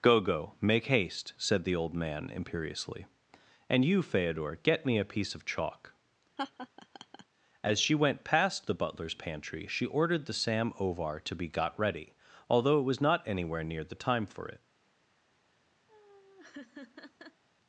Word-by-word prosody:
Go, 120 Hz, -1 st, +9 dB
go, 95 Hz, -, -2 dB
make 110 Hz, +3 st, +3 dB
haste," 125 Hz, -11 st, +1 dB
said 100 Hz, -5 st, +2 dB
the 90 Hz, 0 st, 0 dB
old 80 Hz, -2 st, -2 dB
man 80 Hz, -3 st, -4 dB
imperiously." 80 Hz, -3 st, -6 dB, 0.6 s
And 130 Hz, 0 st, +5 dB
you, 190 Hz, +4 st, +5 dB
Feodor, 80 Hz, -, -1 dB
get 160 Hz, +1 st, +4 dB
me 125 Hz, -5 st, +2 dB
a 100 Hz, -, +1 dB
piece 100 Hz, -3 st, -4 dB
of -, -, -15 dB
chalk." -, -, -5 dB, 1.7 s
As 105 Hz, 0 st, +2 dB
she 110 Hz, +8 st, +5 dB
went 150 Hz, -4 st, +3 dB
past -, -, +3 dB
the -, -, 0 dB
butler's 80 Hz, 0 st, -4 dB
pantry, 75 Hz, -3 st, -8 dB
she 125 Hz, -, -1 dB
ordered 165 Hz, +2 st, +1 dB
the 110 Hz, -, -5 dB
sam 110 Hz, +2 st, +1 dB
ovar 85 Hz, -5 st, -3 dB
to -, -, -4 dB
be 85 Hz, -3 st, -6 dB
got -, -, -2 dB
ready, -, -, -2 dB, 0.4 s
although 140 Hz, +5 st, +5 dB
it 135 Hz, -, 0 dB
was 135 Hz, 0 st, 0 dB
not 155 Hz, +4 st, +3 dB
anywhere 85 Hz, -5 st, -3 dB
near 80 Hz, -1 st, -5 dB
the -, -, -13 dB
time 120 Hz, -4 st, +1 dB
for -, -, -11 dB
it. -, -, -15 dB
105 Hz, 150 wpm, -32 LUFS, 85-130 Hz, 1.7 s, Go